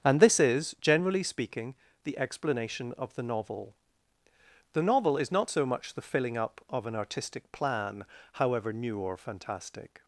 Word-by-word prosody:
And 140 +1 +6
this 225 0 +10
is, 140 +7 +4
generally 185 +5 +5
speaking, 125 -4 -5 0.3
the 145 - -6
explanation 130 -3 -3
of 130 - -7
the 130 - -5
novel. 110 -4 -6 1.0
The 155 - +2
novel 220 - +4
is - - -1
not 200 +3 +2
so 145 - +2
much 125 -2 -4
the - - -7
filling 120 -3 -2
up 110 -1 -3
of 125 -3 -4
an 115 - -6
artistic 105 -2 -6
plan, 100 -2 -3 0.3
however 120 -4 0
new 115 -1 -5
or 95 -1 -4
fantastic. - - -10
125 Hz, 160 wpm, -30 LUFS, 115-150 Hz, 1.0 s, this